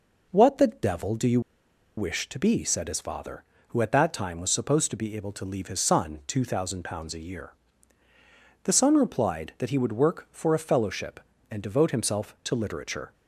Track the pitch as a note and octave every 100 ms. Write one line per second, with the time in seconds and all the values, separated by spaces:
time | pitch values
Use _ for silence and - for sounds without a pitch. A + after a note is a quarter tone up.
0 | _ _ _ F3+ B3+ C#4 C#4 - G#2+ F2
1 | G2 A2+ B2 A#2+ - _ _ _ _ -
2 | G2 - - - G#3 A3 D#2 - E2+ -
3 | - D2 - - _ _ _ A#2+ A2 C#3
4 | E3+ - F#2+ E2+ F2+ - A#2 D3+ - G#2
5 | A2 G#2+ G2+ - F#2+ F#2+ F#2+ F#2+ - E3+
6 | D#2+ D2 - C3+ B2 G#2 F#2 F#2 F2 E2+
7 | D#2+ E2 E2 F2+ C2+ _ _ _ _ _
8 | _ _ _ _ _ _ - - C4+ D4+
9 | A#3+ - G#2 D#2+ D#2+ - B2 C3+ A#2+ A2
10 | D3+ F3+ - - E3 D#3+ - C#3+ G#2 -
11 | D#2 - _ _ _ G#2+ G2+ A2+ D#3+ B2+
12 | - G#2 - - - B2 G#2 D#2+ - -
13 | B1+ _